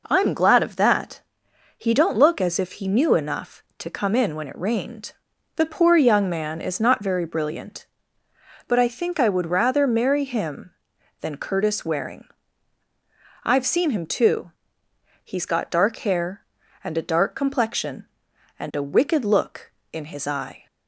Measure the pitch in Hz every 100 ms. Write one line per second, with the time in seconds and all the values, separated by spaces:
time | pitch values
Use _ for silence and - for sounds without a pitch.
0 | - 311 302 151 185 240 156 - 214 -
1 | - - _ _ _ _ _ _ 226 233
2 | 359 226 302 339 180 - 185 - 190 202
3 | 320 180 147 151 175 - _ _ 170 -
4 | 196 226 208 156 143 - 196 226 - -
5 | - _ _ _ _ - 320 - 339 339
6 | 247 208 196 165 156 160 - 185 226 254
7 | 202 185 170 165 151 135 98 - - _
8 | _ _ _ _ - - _ 240 240 -
9 | 349 349 226 180 170 180 240 277 277 226
10 | 247 294 277 240 165 143 - _ _ _
11 | _ _ 160 143 - 190 208 208 160 151
12 | - 87 - _ _ _ _ _ _ _
13 | _ _ _ - - 262 - 339 349 208
14 | 165 - 226 160 - _ _ _ _ _
15 | _ _ _ 185 - 165 - 170 208 226
16 | 208 175 170 196 _ _ _ _ - 160
17 | 160 165 196 - 277 269 220 - 147 131
18 | - _ _ _ _ _ 156 147 143 180
19 | 285 311 208 202 - - - _ _ 160
20 | 151 147 151 139 135 - _ _